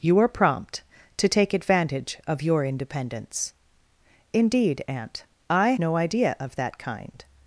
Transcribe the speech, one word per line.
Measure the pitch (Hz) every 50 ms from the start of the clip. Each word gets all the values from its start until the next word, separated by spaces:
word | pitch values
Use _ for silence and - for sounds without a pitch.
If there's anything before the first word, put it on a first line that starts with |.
| -
You | 165 175
are | 202 226
prompt | 247 - - 202 160 131 - - _ - - _ _ _ - - _ _
to | - - 190
take | - 208 202 202 -
advantage | 185 - - 190 180 170 139 135 135 123 - - - _
of | - 156 135
your | 151 165 165 156 139
independence."" | 135 131 127 135 _ - 143 127 120 120 113 104 _ - - - - _ _ _ _ _ _ _ _ _ _ _ _ _ _ _ _ -
Indeed, | 220 233 220 240 254 233 180 139 - -
aunt, | - 135 127 110 113 - - - _ _ _ _
I | _ 165 185 202 240 262 240
no | 165 165 160
idea | 165 170 165 214 233 247 156 - _
of | 135 131 -
that | - 127 120 -
kind. | - - 127 113 101 - - - - - _ _ _ _